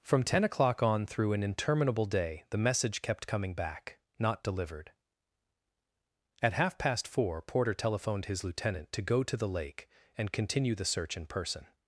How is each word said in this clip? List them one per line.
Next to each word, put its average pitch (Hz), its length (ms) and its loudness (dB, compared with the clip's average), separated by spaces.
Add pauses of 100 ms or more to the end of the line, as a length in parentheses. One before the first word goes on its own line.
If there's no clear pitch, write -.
From 135 220 4
ten 185 220 2
o'clock 135 380 2
on 107 240 4
through 107 260 0
an 101 100 2
interminable 117 640 2
day 90 460 0
the 107 80 0
message 117 420 2
kept - 260 -4
coming 98 280 -2
back, 82 440 -6 (200)
'not 113 260 0
delivered.' 85 480 -4 (1500)
At 117 100 4
half 175 240 0
past - 320 0
four 90 320 0
Porter 120 340 0
telephoned 104 520 -2
his 95 180 -4
lieutenant 87 480 -4
to 110 100 -4
go 123 220 2
to 127 120 -2
the 107 120 -2
lake 85 400 -4 (280)
and 104 160 -2
continue 120 420 0
the 95 100 -4
search - 320 -2
in 85 100 -8
person. - 420 -6 (180)